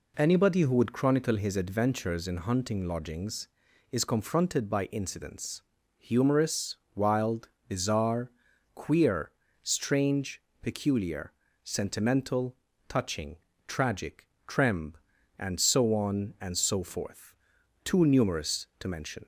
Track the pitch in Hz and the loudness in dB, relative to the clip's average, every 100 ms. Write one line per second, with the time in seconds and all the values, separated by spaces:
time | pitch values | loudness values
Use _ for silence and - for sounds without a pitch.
0 | _ - 151 180 196 185 143 123 110 - | _ 0 4 6 4 4 4 4 2 2
1 | 131 131 127 107 101 98 92 98 123 127 | 2 2 2 0 0 -2 -2 0 0 0
2 | 92 87 87 87 85 123 123 104 90 82 | -4 -4 -4 -6 -2 -2 -2 -4 -4 -4
3 | 80 80 101 - - _ _ _ _ 120 | -6 -8 -8 -8 -12 _ _ _ _ -4
4 | - 117 - 160 180 143 101 104 95 113 | -2 -2 0 0 0 -2 -2 -4 -2 -6
5 | 95 - - - - - _ _ _ _ | -6 -8 -12 -12 -12 -12 _ _ _ _
6 | - 117 135 147 160 - - - _ 101 | 0 4 4 4 2 -2 -6 -12 _ 0
7 | 104 107 110 113 - _ _ 95 92 107 | 2 2 0 -2 -8 _ _ -4 0 2
8 | 113 117 123 _ _ _ _ - - 165 | 2 -2 -6 _ _ _ _ -14 0 4
9 | 143 87 - _ _ _ - - - 139 | 4 2 -6 _ _ _ -4 -4 0 2
10 | 139 139 135 - _ _ - - 147 127 | 2 0 -2 -12 _ _ -8 -2 0 0
11 | 87 73 - _ _ _ - - 98 - | 0 -6 -10 _ _ _ -8 -4 -4 -2
12 | 110 135 131 127 127 - _ _ _ 131 | 0 0 0 -4 -4 -8 _ _ _ -4
13 | - - 73 76 _ _ - - 127 98 | -4 -8 -10 -14 _ _ -10 -2 -2 -2
14 | 73 _ _ _ - - 131 90 78 - | -8 _ _ _ -6 2 2 2 -6 -14
15 | _ _ _ - 98 90 - 139 117 107 | _ _ _ -10 -8 0 2 4 4 2
16 | 101 101 101 - 98 92 - 98 87 - | 0 -2 -4 -8 -8 -2 -2 -2 -4 -8
17 | - - - _ _ _ _ _ - 190 | -10 -12 -20 _ _ _ _ _ 0 4
18 | 156 135 104 80 78 - - _ 98 82 | 6 6 6 2 -2 -6 -8 _ -8 -6
19 | 78 - | -10 -12